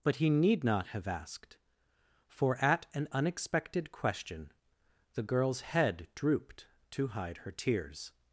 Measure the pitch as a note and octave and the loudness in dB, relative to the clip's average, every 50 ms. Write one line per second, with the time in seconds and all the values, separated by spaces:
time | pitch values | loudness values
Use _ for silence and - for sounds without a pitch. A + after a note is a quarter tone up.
0 | _ D3+ C3+ - D#3+ D#3 D3+ D3 D#3+ G3 A#3 E3+ C3+ A#2 G#2+ G2 F2+ - - G#2 | _ 0 2 4 4 4 6 6 6 4 4 4 4 2 2 2 0 -2 -8 -6
1 | F2 G2+ F2+ D#2+ D#2 - - - - _ - _ _ _ _ _ _ _ _ _ | -4 -4 -4 -4 -6 -12 -14 -16 -16 _ -20 _ _ _ _ _ _ _ _ _
2 | _ _ _ _ _ _ - - C#3 C3 B2+ - C3+ C#3 D#3+ E3+ - _ - C#3+ | _ _ _ _ _ _ -4 0 0 0 2 2 2 2 2 2 -2 _ -4 -4
3 | D3+ - - C3+ C#3+ F3 F3 - - - - D#3+ - - - F3+ D#3+ - - - | -4 -2 -2 0 0 0 -2 -4 -6 -2 -2 -2 -2 -2 -4 -4 -4 -4 -10 -2
4 | - A2+ G2 - - - F2 D#2 D#2 D2 _ _ _ _ _ _ _ _ _ _ | -2 -2 -2 -2 -10 -10 -10 -10 -10 -14 _ _ _ _ _ _ _ _ _ _
5 | _ _ _ - A2 G#2+ B2+ B2+ C3 C3 B2+ - - - - E3 D#3 A2+ F2 E2 | _ _ _ -8 -4 0 0 2 2 2 0 -2 -6 -2 2 4 4 4 2 -2
6 | E2+ _ _ - - D3+ D3 G2+ - - - - - _ _ _ _ _ - - | -12 _ _ 0 2 2 2 2 0 -6 -20 -20 -20 _ _ _ _ _ -4 -4
7 | C#3 B2 G2+ A2+ F#2 E2+ E2+ - - G2 F#2+ - - C3 A#2+ G2 D#2 C#2+ D#2 - | -4 -2 -2 -6 -6 -6 -8 -10 -12 -12 -10 -4 0 0 0 0 -2 -6 -12 -14
8 | - - _ _ _ _ | -14 -16 _ _ _ _